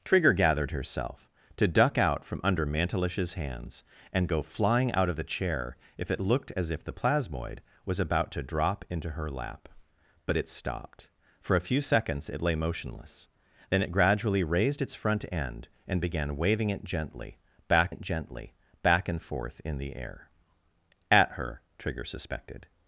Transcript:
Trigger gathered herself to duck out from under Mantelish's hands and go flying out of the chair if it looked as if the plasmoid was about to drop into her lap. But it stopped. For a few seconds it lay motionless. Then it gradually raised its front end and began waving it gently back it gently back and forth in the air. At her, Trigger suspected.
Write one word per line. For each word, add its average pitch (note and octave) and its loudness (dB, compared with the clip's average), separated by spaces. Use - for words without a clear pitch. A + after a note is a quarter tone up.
Trigger D#3+ 6
gathered D#2 4
herself - -6
to G#2+ 4
duck A2 4
out E2 2
from - -8
under E2+ 2
Mantelish's F2 -2
hands B1 -8
and F#2 2
go E2 2
flying A#2 0
out F#2 2
of E2+ -2
the D#2 -4
chair C#2+ -4
if - -6
it F#2 -2
looked G#2 0
as E2+ -2
if D#2 -4
the C#2 -8
plasmoid D#2+ -4
was F#2 0
about D#2+ 0
to D2 -4
drop D#2+ 0
into E2 -4
her D#2 -4
lap. A#1+ -8
But D#2+ 2
it - -2
stopped. - -8
For - 2
a F2 4
few C3 0
seconds F2 0
it D2 -6
lay E2+ 2
motionless. D#2 -6
Then F#2+ 2
it E2+ -4
gradually G2 4
raised G2 2
its C3+ -4
front G#2+ -2
end B1+ -4
and F2 0
began D2+ -2
waving G#2 2
it G2 -6
gently C2 -6
back F2 4
it - -12
gently C#2+ -6
back F2 4
and E2 -2
forth A#1+ -8
in D2+ -4
the C2+ -8
air. A1 -12
At G#2 8
her, A#1 -6
Trigger B1 -4
suspected. - -8